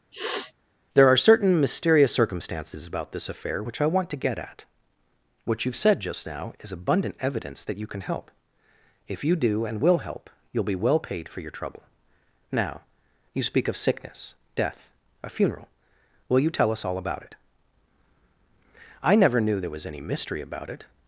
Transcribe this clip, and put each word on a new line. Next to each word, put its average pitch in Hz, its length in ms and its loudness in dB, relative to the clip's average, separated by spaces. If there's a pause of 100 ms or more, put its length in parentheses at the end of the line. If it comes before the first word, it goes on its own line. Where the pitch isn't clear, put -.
(920)
"There 135 140 10
are 127 100 8
certain 196 440 6
mysterious 147 520 4
circumstances 85 720 -2
about 82 280 -6
this - 160 -6
affair 87 340 -6
which 120 180 -8
I 147 60 2
want 175 240 0
to 143 80 -6
get 120 220 -2
at. - 260 -14 (800)
What 113 180 -2
you've 127 120 -4
said 208 240 4
just 90 260 -6
now 80 360 -8
is 98 100 -8
abundant 104 480 -2
evidence 127 440 -6
that 101 140 -6
you 104 80 -6
can 98 160 -8
help. - 300 -8 (760)
If - 160 -6
you 160 120 2
do 113 300 0
and 110 160 -4
will 165 180 4
help, - 320 -10 (200)
you'll 110 120 -2
be 98 120 0
well 120 240 2
paid 87 300 -6
for - 120 -10
your 78 100 -10
trouble. - 320 -10 (680)
Now, 101 300 -2 (540)
you 131 80 -2
speak 123 240 -2
of 113 100 -4
sickness - 580 -4 (200)
death - 340 -4 (340)
a - 60 -12
funeral. 143 400 -2 (580)
Will 127 120 4
you 147 100 2
tell 117 220 0
us 110 120 -4
all 92 140 -4
about 87 240 -6
it?" - 140 -20 (1700)
"I 160 120 4
never 139 240 6
knew 107 220 2
there 87 80 -4
was 78 160 -8
any 76 160 -8
mystery 85 400 -6
about 71 300 -10
it - 160 -14 (220)